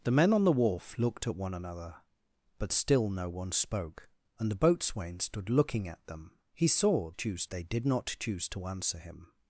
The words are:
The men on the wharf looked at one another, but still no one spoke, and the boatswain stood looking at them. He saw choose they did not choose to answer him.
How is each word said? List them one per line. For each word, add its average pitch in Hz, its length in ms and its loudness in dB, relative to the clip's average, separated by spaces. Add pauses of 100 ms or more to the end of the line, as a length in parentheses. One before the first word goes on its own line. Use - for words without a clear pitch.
The 123 80 2
men 165 220 6
on 208 120 4
the 180 60 8
wharf 117 460 2
looked 120 300 0
at 107 80 -4
one 95 180 -6
another, 87 440 -10 (600)
but - 140 -2
still 120 380 4
no 92 200 -2
one 92 220 -6
spoke, - 580 -4 (300)
and 110 100 0
the 107 60 -2
boatswain 95 640 2
stood 98 300 -6
looking 120 380 2
at 82 200 -14
them. 80 320 -14 (140)
He 165 140 2
saw 147 500 2
choose 98 340 -6
they 90 120 -6
did 117 240 -2
not 131 320 0
choose 95 320 -6
to 92 160 -8
answer 92 320 -6
him. 82 340 -18 (160)